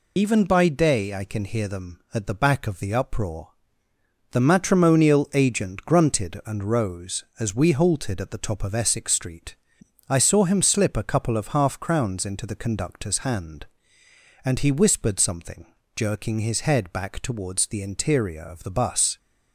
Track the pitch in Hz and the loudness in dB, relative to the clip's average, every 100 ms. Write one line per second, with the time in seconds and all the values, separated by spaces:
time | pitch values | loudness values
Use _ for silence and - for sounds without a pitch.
0 | _ 180 208 220 180 180 180 131 160 123 | _ -2 2 2 4 4 4 4 2 2
1 | 98 98 101 110 98 113 101 98 92 85 | -2 -6 -6 -6 -4 -4 -4 -6 -10 -16
2 | _ 117 101 95 139 139 - 98 98 113 | _ -6 -4 0 2 2 -2 -6 -4 -2
3 | 135 - 95 80 85 _ _ _ _ _ | -2 -4 -4 -6 -16 _ _ _ _ _
4 | _ _ _ 123 127 185 - 190 170 160 | _ _ _ 2 4 4 4 4 6 6
5 | 156 147 143 143 131 113 95 98 - 170 | 6 4 2 2 2 0 -8 -10 2 4
6 | 151 - 90 - - 107 98 120 104 87 | 4 2 -2 -8 -8 -6 0 0 0 -6
7 | 90 - _ - 110 104 165 135 175 156 | -10 -12 _ -6 -4 2 2 4 2 2
8 | - 95 95 - - 107 101 113 110 110 | -2 -6 -6 -8 -6 -4 -2 -2 -2 -2
9 | - - 90 82 - - _ _ - _ | -2 -4 -4 -14 -18 -20 _ _ -20 _
10 | _ 135 - 202 175 196 - - 190 - | _ 2 4 4 4 2 2 2 0 0
11 | - 135 - 110 - 147 139 - - 165 | -2 -2 0 -4 0 0 0 -2 -2 0
12 | 107 92 101 98 98 104 117 104 90 - | 0 -4 -6 -8 -8 -6 -4 -2 -6 -8
13 | 104 - 135 110 82 76 - _ _ _ | -6 -4 -2 -4 -6 -16 -18 _ _ _
14 | _ _ _ _ 131 131 143 139 208 - | _ _ _ _ -2 2 2 4 2 2
15 | 117 98 - 85 - - - _ _ - | -2 -2 -4 -4 -12 -16 -18 _ _ -6
16 | 107 104 - 110 107 110 - 135 92 95 | -4 -4 -4 -4 -2 -2 0 0 0 -8
17 | 95 - - 113 92 92 - 107 98 98 | -8 -8 -8 -6 -6 -4 -4 -4 -6 -4
18 | - 143 101 78 80 87 98 92 113 - | 0 0 0 -8 -14 -12 -6 -2 -2 0
19 | - - _ _ _ | -2 -4 _ _ _